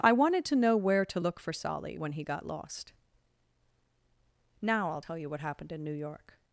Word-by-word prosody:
I 230 - +10
wanted 320 +8 +5
to 290 - +2
know 230 -3 +6
where 195 -2 +4
to 190 - -3
look 175 0 -1
for 165 - -4
Solly 160 - -5
when 155 -2 -5
he 155 0 -6
got 145 0 -5
lost. - - -9 1.7
"Now 215 -6 +2
I'll 150 -1 -5
tell 165 +3 -8
you 150 -3 -7
what 150 0 -6
happened 150 +2 -7
in 155 -2 -8
New 150 0 -5
York. 150 0 -10
165 Hz, 200 wpm, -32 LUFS, 150-220 Hz, 1.7 s, I